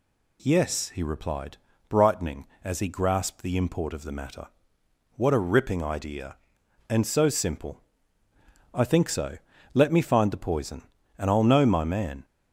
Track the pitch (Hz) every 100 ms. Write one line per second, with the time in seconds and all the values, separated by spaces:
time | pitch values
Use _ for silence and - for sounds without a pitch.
0 | _ _ _ _ 127 170 147 - - -
1 | 78 78 - 71 71 - _ _ _ 107
2 | 104 104 82 69 - _ 95 90 98 87
3 | 92 92 92 - 92 90 92 - 78 78
4 | 76 71 69 - - _ _ _ _ _
5 | _ - 127 135 87 117 123 92 76 76
6 | 76 71 67 - _ _ _ _ - 113
7 | 107 - 151 - 92 76 71 - _ _
8 | _ _ _ _ _ _ _ 127 120 165
9 | 165 - 69 - _ _ _ 123 147 170
10 | - 117 104 92 - 78 67 71 _ _
11 | _ - 98 104 110 139 135 87 80 95
12 | 87 69 - _ _